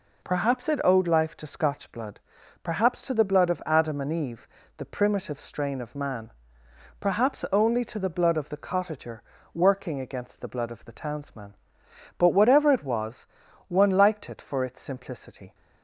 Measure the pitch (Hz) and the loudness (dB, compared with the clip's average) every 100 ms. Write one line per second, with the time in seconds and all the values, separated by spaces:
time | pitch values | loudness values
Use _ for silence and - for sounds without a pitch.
0 | _ _ - 180 196 254 - 302 - 185 | _ _ -4 0 0 0 0 2 4 4
1 | 170 165 160 - 151 - 156 139 - 117 | 4 0 0 -6 -10 -2 -2 -2 -12 -10
2 | 107 - _ _ - _ - 160 233 - | -10 -12 _ _ -20 _ -8 0 0 0
3 | - 220 196 190 175 170 - 160 156 143 | -4 0 2 2 2 -2 2 2 2 -4
4 | 139 165 135 117 - _ _ - - - | -4 -2 -4 -8 -16 _ _ -14 -12 -2
5 | 208 202 - 139 - - 143 135 117 139 | 0 0 -4 -8 -8 -4 -4 -4 -8 -6
6 | 139 123 110 _ _ _ _ - - - | -6 -6 -10 _ _ _ _ -20 -20 -6
7 | 202 185 269 - - 202 220 240 240 208 | -4 0 -2 -2 -2 2 2 0 -2 -4
8 | 180 156 170 156 139 151 - 185 185 151 | -4 2 2 2 -2 -10 -4 -4 -4 -8
9 | 123 113 _ _ _ 170 180 190 - 143 | -10 -12 _ _ _ 4 4 4 -4 -6
10 | 127 127 120 - 117 123 117 117 - - | -6 -8 -8 -10 -8 -4 -4 -6 -12 -10
11 | 151 147 143 113 101 - _ _ _ - | -6 -6 -10 -14 -16 -18 _ _ _ -20
12 | - _ 175 175 214 285 294 262 143 113 | -20 _ 4 6 6 6 6 2 0 -2
13 | 110 120 - _ _ _ _ 180 202 190 | -2 -8 -18 _ _ _ _ 2 4 6
14 | 202 214 - 110 - 135 127 - - 131 | 4 4 -10 -12 -6 -4 -4 -6 -8 -8
15 | - 127 - - 98 _ _ _ | -8 -10 -12 -14 -18 _ _ _